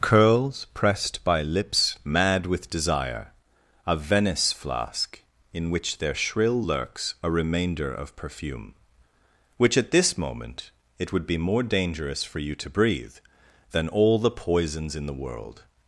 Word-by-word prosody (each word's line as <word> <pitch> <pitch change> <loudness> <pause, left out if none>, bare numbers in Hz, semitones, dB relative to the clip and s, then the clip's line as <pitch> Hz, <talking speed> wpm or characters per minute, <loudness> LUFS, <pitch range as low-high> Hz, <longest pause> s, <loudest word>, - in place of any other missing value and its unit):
Curls 115 +4 +5
pressed 100 -1 0
by 75 - +2
lips 90 +7 +2
mad 90 +4 +2
with 90 -1 -4
desire, 75 -6 -2 0.5
a 85 - +2
Venice 95 +3 +3
flask - - -4 0.3
in 85 0 -4
which 85 -1 -2
there - - -2
shrill 115 +2 +1
lurks 115 - -3
a 85 - -1
remainder 85 -3 -1
of - - -11
perfume, - - -10 0.8
which 120 +2 +5
at 125 -2 +2
this 180 +2 +6
moment - - -8 0.3
it - - -5
would 90 -4 -1
be 85 -1 -1
more 95 +9 +1
dangerous 85 - -1
for - - -9
you 75 0 -5
to - - -9
breathe - - 0 0.6
than 80 0 0
all 105 +5 +5
the 120 +2 +3
poisons 80 -5 -2
in 75 -2 -7
the 70 - -6
world. 65 -3 -11
85 Hz, 145 wpm, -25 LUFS, 80-105 Hz, 0.8 s, this